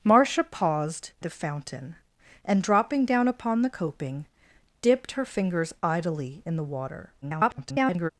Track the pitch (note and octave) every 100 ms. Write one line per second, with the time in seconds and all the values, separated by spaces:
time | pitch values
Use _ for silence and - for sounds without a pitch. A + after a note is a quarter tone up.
0 | G#3+ A3+ C4+ - D#4+ - F3 D3+ D3+ D#3+
1 | - _ E3 - D#3 D3 - - C#3+ E3
2 | _ _ - - - G3 F#3 G#3 A3+ C#4+
3 | B3+ B3 B3 B3 A#3 A3+ B3+ - D#3+ -
4 | C3+ C#3 D3 _ _ _ _ _ A#3 B3+
5 | - - C4 - F#3+ F3 E3 - F3 E3
6 | E3 D3+ C3 D3 E3+ E3 D3 C#3 C3 -
7 | - _ C#3+ D#3 A3+ - - C#3+ G#3+ F3
8 | E3